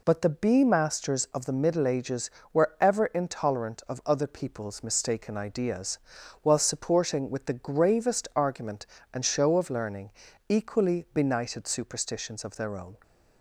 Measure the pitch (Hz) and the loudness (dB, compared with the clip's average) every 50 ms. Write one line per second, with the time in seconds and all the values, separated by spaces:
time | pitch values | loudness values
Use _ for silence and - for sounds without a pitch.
0 | _ - 165 - - 170 147 _ - 214 240 269 277 247 196 160 156 151 - - | _ 2 2 2 2 0 0 _ 2 4 6 6 6 6 4 4 2 0 -2 -6
1 | - - 139 127 - _ - 139 127 - 131 131 143 165 165 170 139 127 127 127 | -2 -2 -2 -2 -2 _ -6 -8 -4 -4 -2 0 0 2 2 2 0 2 0 -2
2 | 127 - 127 120 - - _ - - _ _ 160 160 - - _ - 196 202 214 | -2 -4 -4 -4 -4 -8 _ -20 -20 _ _ 2 2 2 2 _ 4 4 4 4
3 | 220 - - 175 180 175 - - - 147 135 123 113 110 113 - - - 131 123 | -2 0 0 -4 -4 -4 -6 -2 0 0 0 0 -4 -6 -8 -10 -8 -10 -10 -6
4 | _ - 151 135 147 - - - 143 127 _ - 107 101 - - - 113 - - | _ 0 0 0 0 -6 -6 -10 -10 -10 _ -8 -10 -10 -10 -10 -8 -2 -2 -2
5 | - - 117 110 - - 107 104 101 104 - 123 123 123 101 90 95 - - - | 0 0 -4 -4 -4 -8 -8 -6 -8 -6 -6 -4 -4 -2 -4 -4 -6 -8 -10 -10
6 | _ - - - - - - _ _ 151 151 151 - - - - - - 170 175 | _ -20 -20 -20 -20 -20 -20 _ _ 4 4 6 4 0 -2 -4 0 2 2 4
7 | 175 - - 143 135 120 123 139 - - 131 123 - - 139 147 170 190 220 233 | 4 2 -2 -4 -4 -4 -6 -6 -4 -4 -6 -6 -6 -4 2 4 4 4 4 2
8 | 220 247 226 - - - _ 151 143 139 131 - 120 107 104 107 - _ - - | 0 -2 -4 -4 -6 -2 _ 0 0 0 -2 -4 -10 -10 -10 -10 -14 _ -20 -20
9 | - _ - 127 123 - - - 143 151 165 180 180 - 131 117 113 107 101 98 | -20 _ -8 -4 -2 -2 2 2 4 4 4 2 0 0 -4 -4 -4 -4 -6 -8
10 | 98 101 _ - - - - _ _ _ 202 220 214 - - 233 196 180 175 175 | -12 -14 _ -20 -20 -20 -20 _ _ _ 0 0 0 0 0 2 2 2 0 -2
11 | 170 _ _ 156 143 135 127 117 117 - - 120 - - - - 113 _ - 117 | -4 _ _ 0 2 2 2 0 -2 -6 -8 -10 -6 -6 -6 -6 -6 _ -6 -6
12 | - - 117 107 - - 113 107 - 104 - - 113 107 101 92 90 90 101 _ | -6 -6 -6 -8 -8 -10 -10 -10 -10 -12 -8 -6 -6 -6 -6 -8 -10 -14 -18 _
13 | _ _ _ _ _ _ _ _ | _ _ _ _ _ _ _ _